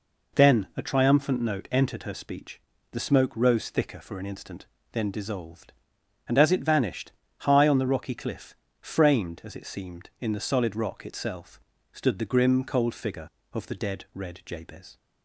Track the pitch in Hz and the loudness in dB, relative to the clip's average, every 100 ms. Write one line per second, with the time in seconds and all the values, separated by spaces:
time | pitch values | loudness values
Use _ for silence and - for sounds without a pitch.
0 | _ _ _ - 143 120 95 - - 135 | _ _ _ 6 6 6 0 -8 -2 2
1 | 135 143 143 123 117 98 - 127 135 117 | 4 4 2 -2 -2 -4 -2 0 0 -2
2 | 110 95 - 92 - - _ _ _ 117 | -8 -10 -10 -12 -12 -20 _ _ _ -8
3 | - 139 131 110 123 117 - - - 85 | 2 4 4 2 2 2 0 -4 -4 -10
4 | - 95 98 98 - 90 - _ _ 117 | -10 -8 -6 -8 -10 -12 -14 _ _ -4
5 | 104 107 101 98 82 80 - _ _ _ | -2 -4 -6 -6 -8 -16 -20 _ _ _
6 | _ _ - 127 151 180 151 156 104 - | _ _ 0 4 4 4 2 2 0 -6
7 | - _ _ _ - 139 151 139 131 135 | -16 _ _ _ 4 6 6 4 2 -2
8 | - 123 120 78 - _ _ _ - - | -2 -6 -6 -8 -14 _ _ _ -4 4
9 | 151 135 87 85 101 98 - - 90 87 | 6 4 0 -8 -12 -12 -10 -10 -8 -12
10 | - _ 117 104 - 131 120 104 110 - | -16 _ -4 -2 0 0 2 0 -4 -6
11 | - - 113 90 - - _ _ _ - | -14 -8 -8 -8 -14 -20 _ _ _ 0
12 | 131 95 113 127 127 127 127 131 117 - | 0 0 0 2 4 2 2 0 0 -2
13 | 110 85 78 _ _ 117 - - 101 95 | -8 -8 -14 _ _ -10 -8 -6 -4 -6
14 | - 98 92 85 - 82 82 80 - - | -10 -10 -10 -10 -10 -10 -10 -16 -20 -20
15 | _ _ | _ _